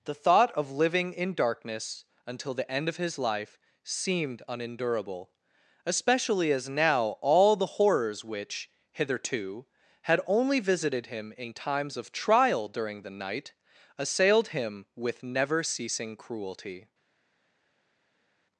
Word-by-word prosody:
The 150 - -5
thought 175 +11 +6
of 150 -2 -3
living 175 +5 +1
in 180 +1 -3
darkness 115 -3 -3 0.2
until 125 +2 -7
the - - -4
end 140 +5 -1
of 165 - -6
his 170 -4 -3
life 105 -4 -3 0.2
seemed 155 - -2
unendurable, 120 -6 -5 0.5
especially 190 - +2
as 130 -1 -3
now 140 -7 +3
all 190 +9 +7
the 195 0 -3
horrors 115 - +3
which, 105 -2 -7 0.2
hitherto, 100 +6 -3 0.4
had 165 +1 +4
only 255 +8 +3
visited 155 - 0
him 110 -3 -9
in 120 -2 -9
times 140 +1 -4
of 120 - -9
trial 225 - +4
during 105 -2 -6
the - - -12
night 95 0 -7 0.4
assailed 190 +11 +4
him 105 -9 -5
with 120 0 -5
never 135 +6 0
ceasing 115 -4 -3
cruelty. 95 -5 -10
135 Hz, 125 wpm, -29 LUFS, 115-175 Hz, 0.5 s, all